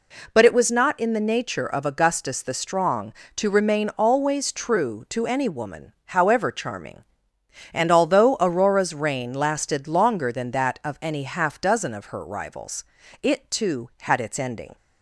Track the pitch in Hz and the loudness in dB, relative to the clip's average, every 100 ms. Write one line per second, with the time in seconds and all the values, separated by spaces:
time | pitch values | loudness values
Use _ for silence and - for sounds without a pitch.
0 | _ - - 220 226 240 233 240 277 - | _ -20 2 6 8 6 2 2 0 0
1 | 226 220 214 233 247 - 127 139 143 139 | -2 0 0 -2 -2 -6 -4 -2 -4 2
2 | 165 - 147 131 - 127 - 190 180 120 | 2 2 -6 -8 -8 -8 -6 -2 0 -2
3 | 101 - - - 214 202 208 214 208 - | -6 -16 -16 -4 2 2 2 0 -2 0
4 | 220 269 277 285 277 - - 214 131 107 | 2 2 2 -2 -4 -8 -2 0 0 -6
5 | - 226 233 262 254 139 104 78 69 _ | -6 -4 -2 -2 -2 -4 -10 -12 -18 _
6 | _ 180 185 240 151 - 131 98 69 50 | _ 2 4 4 2 -4 -10 -10 -14 -18
7 | _ _ _ _ _ - - - 165 170 | _ _ _ _ _ -20 -10 -4 4 4
8 | 170 190 240 269 180 175 196 196 180 151 | 6 6 6 4 0 4 2 2 -2 -2
9 | 151 131 120 131 147 151 - 147 139 170 | -2 -2 -4 -2 -2 -2 -4 -4 -2 2
10 | 226 202 123 123 123 131 131 - 151 135 | 2 2 -4 -4 -4 -2 -2 -2 -8 -8
11 | 160 151 131 160 156 - 185 226 170 107 | -6 -6 -6 -4 -4 -2 0 0 -2 -8
12 | - 104 78 98 78 - 52 - - _ | -10 -10 -8 -10 -10 -12 -12 -14 -14 _
13 | - - - 302 _ - 208 135 117 _ | -20 -4 -2 -2 _ -4 -2 -4 -8 _
14 | - 131 110 - 127 107 73 - _ _ | 0 0 0 -6 -6 -6 -12 -18 _ _